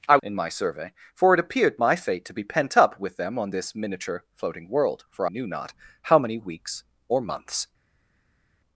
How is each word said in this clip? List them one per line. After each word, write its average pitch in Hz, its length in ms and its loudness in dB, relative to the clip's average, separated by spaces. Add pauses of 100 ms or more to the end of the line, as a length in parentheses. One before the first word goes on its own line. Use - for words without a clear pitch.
I 147 140 8
in 104 140 -8
my 85 120 -2
survey, 82 460 -6 (220)
for 185 180 6
it 170 60 6
appeared 180 400 0
my 123 160 4
fate 92 300 -4
to - 80 -16
be 104 100 -8
pent 139 340 0
up - 220 4
with 95 180 -6
them 104 220 -4
on 101 120 -4
this 95 240 -6
miniature 95 500 -6 (120)
floating 85 320 -8
world 117 420 -2
for 95 180 -4
knew 113 180 -6
not 78 280 -8 (300)
how 160 140 6
many 117 200 0
weeks 90 460 -12 (240)
or 127 120 2
months. - 480 -8 (1080)